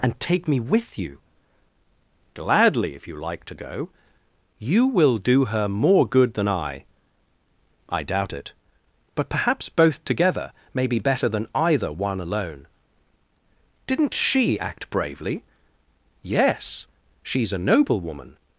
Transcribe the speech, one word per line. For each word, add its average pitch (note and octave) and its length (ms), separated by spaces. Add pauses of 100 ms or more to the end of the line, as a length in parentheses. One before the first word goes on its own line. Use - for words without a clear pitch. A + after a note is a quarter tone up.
"And A#2+ 160
take F3 280
me C#3+ 120
with E3+ 380
you?" C#2+ 220 (1120)
"Gladly, A#2 640
if - 120
you D#2 120
like E2+ 260
to D#2 100
go. D#2+ 340 (680)
You F#3+ 300
will D#3 320
do B2+ 260
her G#2+ 240
more C#3 380
good B2+ 260
than G2+ 140
I." D2+ 380 (1000)
"I E2 160
doubt F#2 300
it; C#2+ 200 (640)
but G3+ 140
perhaps - 400
both E3 340
together A#2 500 (200)
may B2+ 140
be A#2 120
better B2+ 300
than G#2+ 240
either C3+ 380
one F#2+ 280
alone. E2+ 480 (1160)
Didn't C4 280
she G3+ 460
act - 320
bravely?" E2+ 540 (800)
"Yes; - 640 (360)
she's A2+ 300
a F#2+ 60
noble B2+ 420
woman." C#2+ 360 (220)